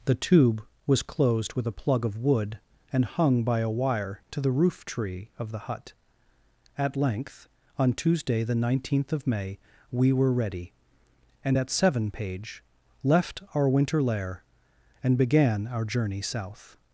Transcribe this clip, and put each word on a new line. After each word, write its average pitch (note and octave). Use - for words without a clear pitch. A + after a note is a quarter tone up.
The C3
tube B2
was C3+
closed A#2
with A#2
a A2+
plug B2
of G#2+
wood A2+
and B2+
hung C3
by A#2
a A2+
wire A2
to C#3+
the C3+
roof D#3+
tree G2
of A2
the G#2+
hut. -
At C#3
length, C3+
on B2+
Tuesday, C#3
the A#2
nineteenth C3
of D3
May, G2
we B2+
were C3
ready, F#2+
and C3+
at C3
seven C3
page. G2
left D#3
our C#3+
winter C#3
lair G2+
and B2+
began B2
our A#2
journey G#2+
south. -